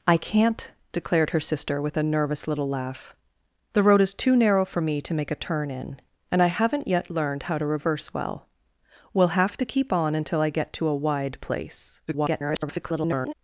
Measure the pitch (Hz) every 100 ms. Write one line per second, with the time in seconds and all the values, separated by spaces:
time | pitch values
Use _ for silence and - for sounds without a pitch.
0 | - 170 - 214 226 226 - _ _ 175
1 | - 170 156 160 - 147 - 143 147 156
2 | 151 151 147 147 - 151 139 139 127 131
3 | - - _ _ _ _ _ 214 202 202
4 | 196 - 262 254 220 196 190 175 160 147
5 | - 160 147 151 - 156 147 131 - 135
6 | _ _ _ 180 175 175 226 285 - 175
7 | - 165 147 143 - 156 147 151 165 151
8 | - 147 - - _ _ _ _ _ -
9 | _ 190 180 175 190 - 254 269 262 180
10 | 156 156 151 160 156 156 - - 160 143
11 | 151 143 139 135 - 131 147 - - -
12 | - 147 147 160 147 156 143 - - 160
13 | 165 139 127 302